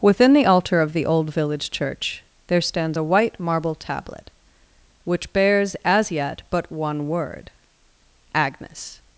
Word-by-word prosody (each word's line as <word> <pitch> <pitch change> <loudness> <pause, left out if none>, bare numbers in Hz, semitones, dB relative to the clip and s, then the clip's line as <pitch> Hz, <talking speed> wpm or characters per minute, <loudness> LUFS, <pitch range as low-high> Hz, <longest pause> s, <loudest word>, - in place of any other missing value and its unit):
Within 225 +7 +7
the 285 -2 +6
altar 180 -2 +4
of 155 -1 -1
the 160 -4 -1
old 160 -1 +1
village 150 -1 -2
church - - -4 0.2
there 175 0 +2
stands 165 -1 -2
a 160 - -1
white 200 +8 +2
marble 165 -2 -2
tablet, - - -10 0.7
which 175 0 -4
bears 200 0 +3
as 205 +4 +3
yet 150 -5 -4
but 175 -1 -3
one 150 -1 -5
word: 165 0 -6 0.8
"AGNES." - - -4
170 Hz, 145 wpm, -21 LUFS, 155-195 Hz, 0.8 s, Within